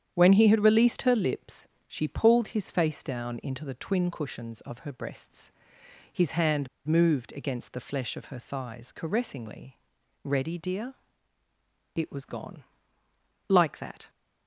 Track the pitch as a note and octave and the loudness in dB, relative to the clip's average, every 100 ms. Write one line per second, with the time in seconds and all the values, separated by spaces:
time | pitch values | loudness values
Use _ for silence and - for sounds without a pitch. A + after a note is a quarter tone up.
0 | _ - F3+ G3 A3 G#3+ G#3 A3 A#3+ - | _ 4 6 8 8 6 6 6 4 2
1 | B3+ B3 D3+ A#2+ - - - _ _ - | 0 2 0 -2 -8 -18 -20 _ _ -6
2 | D#3 - A3+ A#3+ A3 G#3+ - - D#3+ - | -4 4 4 4 2 -4 -2 0 0 -2
3 | - B2 A#2+ A#2+ C3 C3 C#3+ B2 - F#3 | -8 -6 -6 -6 -6 -6 -8 -10 -4 0
4 | F3 - C#3+ - A#2 A2+ - B2 D3 C3 | 0 -4 -8 -6 -10 -10 -12 -10 -10 -8
5 | A#2 - - - - _ _ _ - - | -10 -10 -18 -20 -20 _ _ _ -20 -20
6 | _ - F3 E3+ D#3+ D3+ C3+ _ D3+ E3 | _ -2 0 2 2 0 -4 _ 0 4
7 | E3+ C#3+ - D3+ C3+ B2 - B2 - C#3 | 4 2 -4 -8 -6 -6 -6 -12 -6 -4
8 | B2 C3+ - B2 - C#3 B2 A#2 A#2+ - | -4 -8 -10 -12 -8 -8 -8 -12 -14 -10
9 | D#3+ G#3 A#3+ C3 A2 - C3 _ _ _ | -4 -4 -4 -10 -10 -12 -16 _ _ _
10 | _ _ C#3+ C#3 C#3+ E3+ F3+ F#3 B3 - | _ _ -2 -2 -2 -4 -4 -4 -6 -14
11 | _ _ _ _ _ _ _ _ _ - | _ _ _ _ _ _ _ _ _ -6
12 | D#3+ C#3 - A#2 - - - _ _ _ | -6 -8 -8 -10 -10 -14 -20 _ _ _
13 | _ _ _ _ _ F#3+ D#3+ - C#3+ - | _ _ _ _ _ 4 4 -2 -14 -14
14 | - _ _ _ | -18 _ _ _